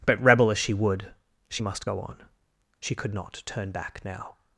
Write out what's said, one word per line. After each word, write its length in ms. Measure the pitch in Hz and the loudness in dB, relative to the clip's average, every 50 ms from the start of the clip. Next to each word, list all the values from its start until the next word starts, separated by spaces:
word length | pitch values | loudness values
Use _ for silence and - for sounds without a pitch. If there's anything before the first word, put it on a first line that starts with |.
| - | 4
But 160 | - 120 101 | 2 2 6
rebel 300 | 127 127 123 117 120 110 | 8 8 8 8 8 4
as 80 | 107 | 4
she 160 | - - - 104 | 0 0 -2 0
would, 400 | 98 107 104 95 95 98 - - _ _ _ _ _ _ | 2 2 0 0 0 -6 -14 -18 _ _ _ _ _ _
she 160 | _ - - | _ -8 -6
must 280 | 110 98 98 - - | -6 -4 -6 -6 -6
go 160 | - 98 98 | -6 -6 -6
on. 240 | - - - - - - _ _ _ _ _ _ _ _ _ _ | -6 -10 -12 -14 -20 -20 _ _ _ _ _ _ _ _ _ _
She 160 | - - 113 | -6 -6 -6
could 180 | - - 110 101 | -4 -4 -4 -4
not 300 | 98 87 - - - - | -4 -6 -8 -14 -14 -12
turn 240 | - - 123 98 98 | -8 -6 -6 -6 -4
back 340 | 90 87 - - _ - - | -6 -6 -8 -8 _ -10 -10
now. 340 | 98 92 - - - - _ _ _ _ | -10 -10 -8 -12 -14 -16 _ _ _ _